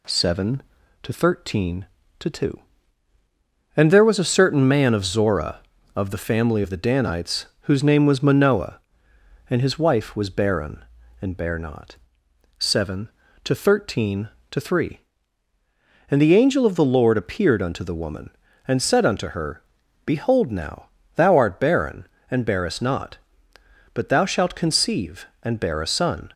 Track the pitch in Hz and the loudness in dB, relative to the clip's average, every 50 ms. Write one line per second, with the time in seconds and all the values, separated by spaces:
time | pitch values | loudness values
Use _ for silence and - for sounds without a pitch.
0 | _ - - - - 90 87 95 95 107 131 139 - _ _ _ _ _ _ _ | _ -4 -2 0 0 0 0 0 -2 -2 -4 -6 -8 _ _ _ _ _ _ _
1 | - - 117 - - 170 - - _ - - 110 92 87 87 90 95 _ _ _ | -12 -12 -4 0 0 0 0 -2 _ -6 -4 -2 -2 -2 -6 -8 -12 _ _ _
2 | _ _ _ _ - - - - - - - - _ _ _ _ _ _ _ _ | _ _ _ _ -8 -8 -6 -4 -6 -6 -6 -10 _ _ _ _ _ _ _ _
3 | _ _ _ _ _ _ _ _ _ _ _ _ _ _ _ - 156 160 185 202 | _ _ _ _ _ _ _ _ _ _ _ _ _ _ _ 4 4 8 8 8
4 | 214 220 202 196 170 - - - 190 180 - 143 135 131 139 143 139 123 113 104 | 6 6 4 0 -2 0 2 2 2 4 4 2 2 2 2 2 2 2 2 0
5 | 95 92 92 113 107 110 101 85 76 - - - _ _ _ _ _ _ _ 101 | -2 -2 0 2 2 2 2 0 -2 -6 -10 -12 _ _ _ _ _ _ _ -6
6 | 101 98 - - - - 113 110 117 117 113 107 101 92 95 85 - 117 127 139 | -4 -4 -6 -10 -4 -2 0 0 2 2 0 0 -2 -2 -6 -4 -2 0 0 0
7 | 120 85 85 85 82 - - - - - _ _ _ - 147 135 147 147 147 147 | 0 -2 -4 -6 -6 -6 -8 -8 -8 -12 _ _ _ -2 0 2 2 2 4 4
8 | 147 143 143 131 143 143 139 139 139 139 127 95 67 52 - _ _ _ _ _ | 4 4 2 2 2 2 4 4 4 4 2 0 -2 -8 -14 _ _ _ _ _
9 | _ _ _ _ _ _ - _ _ _ 127 120 135 135 - - 156 165 139 110 | _ _ _ _ _ _ -20 _ _ _ -2 0 0 -2 -2 0 0 2 2 0
10 | 104 - - 107 104 95 - - 101 101 95 80 73 76 - - - - - - | -2 -4 -6 -6 -6 -4 -2 -2 0 0 0 -2 -4 -8 -12 -16 -18 -20 -20 -20
11 | - - - - - 95 87 - 85 85 85 82 82 80 - - - - - - | -20 -20 -16 -10 -8 -8 -6 -6 -4 -4 -4 -6 -8 -12 -14 -16 -18 -20 -20 -20
12 | _ _ _ _ _ _ _ _ _ _ _ _ - - - 110 101 92 95 95 | _ _ _ _ _ _ _ _ _ _ _ _ -6 -2 0 -2 -2 -2 -4 -8
13 | 107 - _ _ _ _ _ _ _ - 139 - - 196 202 208 - - - - | -8 -12 _ _ _ _ _ _ _ -4 -4 0 4 2 2 2 0 -6 -4 -2
14 | 110 101 98 98 107 107 _ _ _ _ - 143 - - 185 170 117 82 - _ | -2 0 -2 -4 -6 -8 _ _ _ _ -8 -8 -4 -2 -2 -2 -2 -4 -8 _
15 | _ _ _ _ _ _ _ _ _ _ _ _ _ _ _ _ _ _ _ _ | _ _ _ _ _ _ _ _ _ _ _ _ _ _ _ _ _ _ _ _
16 | _ _ 143 143 151 156 175 214 254 277 262 - 247 214 180 170 156 131 123 131 | _ _ 2 4 6 6 6 6 6 4 2 2 0 2 2 2 2 4 4 4
17 | 120 113 110 104 - - - - 208 165 113 98 95 87 82 - 87 85 87 82 | 4 4 2 2 -2 -6 -6 0 2 2 2 2 0 -4 -6 -8 -8 -8 -8 -8
18 | 82 78 80 - - - _ _ _ _ _ _ _ - 131 127 - - - 247 | -8 -8 -10 -12 -14 -18 _ _ _ _ _ _ _ -2 -2 -2 0 0 0 2
19 | 208 135 104 95 - 78 - 85 78 73 - - _ _ _ _ _ _ _ _ | 2 0 -2 -2 -6 -8 -8 -8 -8 -8 -10 -12 _ _ _ _ _ _ _ _
20 | _ - 139 139 - - 262 262 214 127 107 90 78 71 - - - _ _ _ | _ -4 -4 -2 0 0 2 2 0 -2 -4 -6 -6 -8 -12 -14 -20 _ _ _
21 | _ _ _ - 160 196 180 143 120 101 90 - 131 147 175 127 78 65 - - | _ _ _ 2 4 4 6 4 4 2 0 -2 -2 0 0 0 -2 -4 -10 -16
22 | 95 _ _ _ _ _ 131 127 117 113 101 92 90 85 - - 117 127 135 - | -20 _ _ _ _ _ -6 -4 -2 -2 -2 -2 -2 -4 -6 -4 -4 -4 -4 -4
23 | - - - - _ _ _ _ _ _ _ - _ _ _ _ _ _ _ - | -6 -12 -16 -20 _ _ _ _ _ _ _ -20 _ _ _ _ _ _ _ -8
24 | 113 - 131 147 190 185 - - 180 170 - - - 165 - - - - 226 151 | -2 0 2 2 2 0 0 -2 -2 -2 -2 -2 -2 -2 0 0 -2 -2 -2 -4
25 | 92 80 80 - - _ _ _ _ 117 117 107 104 87 78 78 80 - - - | -6 -6 -10 -18 -20 _ _ _ _ -6 -4 -2 -2 -4 -2 -4 -4 -4 -2 -2
26 | 175 165 101 - - - - | -2 -2 -4 -6 -10 -16 -20